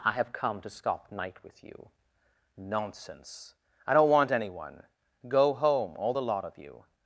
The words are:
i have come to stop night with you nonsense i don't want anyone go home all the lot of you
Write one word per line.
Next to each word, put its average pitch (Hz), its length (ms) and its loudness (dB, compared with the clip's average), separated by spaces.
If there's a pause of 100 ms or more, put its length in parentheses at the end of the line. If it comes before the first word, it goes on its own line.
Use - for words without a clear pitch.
i 110 80 4
have 117 200 -2
come 107 300 -2
to 101 100 -10
stop - 400 -4
night 92 320 -8
with - 220 -20
you - 260 -18 (640)
nonsense 98 1000 -8 (320)
i 135 60 0
don't 151 160 8
want 143 200 6
anyone 87 540 -4 (440)
go 139 260 4
home 127 440 0
all 113 160 -2
the 131 100 -2
lot 107 220 -2
of 85 140 -12
you 69 280 -18 (200)